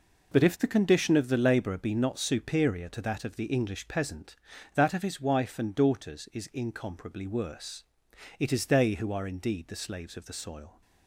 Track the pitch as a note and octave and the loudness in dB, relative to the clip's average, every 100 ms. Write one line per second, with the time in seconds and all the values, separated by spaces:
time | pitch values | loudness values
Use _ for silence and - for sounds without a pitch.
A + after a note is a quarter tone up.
0 | _ _ _ C#3 E3+ - - A3 F#3 F3+ | _ _ _ 6 6 4 2 2 6 4
1 | - D#3 B2 B2+ B2 B2+ G#2 F#2 A2 G#2+ | 6 4 4 4 6 4 2 -4 -2 0
2 | B2+ - - A#2+ - D#3+ D3+ F2+ F2 - | 0 -2 -2 -2 0 2 2 0 -8 -6
3 | G#2+ G#2+ A2+ - A2+ B2+ G#2+ F#2+ - E3+ | -6 -6 -8 -8 -2 -2 -2 -6 -6 -4
4 | C#3+ D#2 - - _ - - - D3+ F#3 | -4 -8 -16 -20 _ -20 -6 2 2 2
5 | F#3+ - C3+ C3+ B2 - A2 G2 C#3 B2+ | -6 -4 0 0 0 -4 -4 2 2 2
6 | - D2+ - A2+ G#2 C3 A#2 - G#2+ F2 | -8 -14 -12 -12 -10 -6 -6 -6 -10 -10
7 | - G2 F#2+ A#2 F2+ - - - _ _ | -12 -10 -6 -4 -6 -8 -14 -16 _ _
8 | _ - - - D3+ B2 - C#3 A#2+ G2 | _ -20 -20 -6 -2 0 2 4 4 0
9 | G#2+ G2+ F#2+ F#2 A#2 F#2+ E2 G2 - F#2 | -4 -4 -4 -4 -4 -4 -6 -12 -8 -10
10 | E2+ - - - - D#2 D2+ _ _ _ | -10 -14 -12 -12 -12 -12 -16 _ _ _